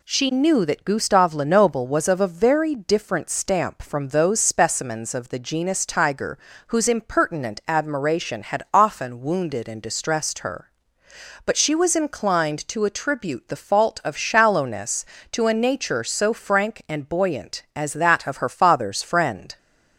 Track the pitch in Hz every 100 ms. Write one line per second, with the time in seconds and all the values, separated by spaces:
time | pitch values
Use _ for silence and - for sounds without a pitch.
0 | - - 269 254 311 285 156 - - 214
1 | - 196 175 156 143 190 196 139 123 147
2 | 170 185 196 170 226 294 320 262 - 208
3 | - 170 - - - 185 123 - - 147
4 | 139 151 170 214 - - 170 - 131 113
5 | 113 131 123 127 120 156 175 190 - -
6 | 156 139 95 - - - _ 226 226 233
7 | - 330 320 156 120 104 - 160 151 143
8 | 147 165 - 113 98 139 - 190 214 -
9 | 127 120 135 185 175 135 110 110 110 -
10 | - 156 - - - 87 - _ _ _
11 | _ - - - - - - 311 359 330
12 | 294 - 202 175 156 151 - - 107 -
13 | - 285 180 123 _ 151 - 208 220 -
14 | 151 143 - 226 226 185 131 101 104 -
15 | - - - - 226 220 247 269 - 127
16 | 113 - 208 226 - 196 208 - - 151
17 | 139 170 190 127 - - _ - 147 147
18 | 170 165 - - 127 - 180 147 101 -
19 | - 170 156 98 - - _ _ _